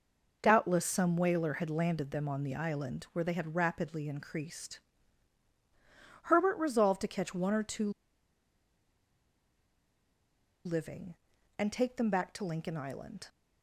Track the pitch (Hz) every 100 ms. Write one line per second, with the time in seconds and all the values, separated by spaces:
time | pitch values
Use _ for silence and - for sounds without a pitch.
0 | _ _ _ _ 247 220 - 180 - -
1 | 175 170 175 170 165 - 160 156 170 160
2 | 143 151 147 139 143 135 160 147 143 156
3 | - 175 170 170 160 165 170 - 160 160
4 | 147 143 - 165 156 - - - _ _
5 | _ _ _ _ _ _ _ _ _ -
6 | - - - 339 381 359 311 233 202 190
7 | 208 - 175 180 185 214 208 - 208 -
8 | _ _ _ _ _ _ _ _ _ _
9 | _ _ _ _ _ _ _ _ _ _
10 | _ _ _ _ _ _ 180 165 156 -
11 | 185 - _ _ _ - 208 - 254 -
12 | 220 185 - - 185 160 175 160 135 -
13 | - 185 - _ _ _